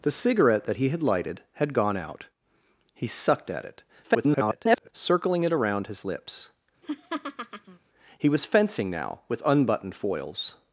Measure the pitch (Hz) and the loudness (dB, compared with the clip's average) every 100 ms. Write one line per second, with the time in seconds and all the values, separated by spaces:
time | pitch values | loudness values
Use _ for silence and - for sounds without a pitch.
0 | 147 - 240 226 135 104 - 107 131 165 | -2 0 0 4 4 4 0 -2 -2 0
1 | 139 92 85 85 _ - 147 127 104 98 | 0 0 -2 -10 _ -4 -2 0 0 -2
2 | 78 - - _ _ _ _ _ _ _ | -6 -12 -18 _ _ _ _ _ _ _
3 | 120 - - 139 - 78 - - _ _ | -8 -2 0 0 -2 -10 -10 -18 _ _
4 | - - 285 302 107 - 226 233 - - | 0 2 4 2 0 0 2 2 0 -8
5 | - 175 185 175 170 160 107 101 98 101 | 0 0 2 0 2 2 2 0 -4 -8
6 | 98 85 - - - _ _ _ - 294 | -6 -8 -8 -14 -14 _ _ _ -12 -12
7 | _ 302 285 - 233 208 - 180 _ _ | _ -10 -10 -14 -16 -18 -20 -20 _ _
8 | - - 147 147 - 214 208 - 98 85 | -20 -2 0 0 2 4 4 -2 -4 -4
9 | 57 50 _ 120 151 143 120 107 95 - | -6 -10 _ -2 2 4 4 0 -4 -6
10 | 104 82 71 - - - _ | -4 -4 -6 -8 -10 -14 _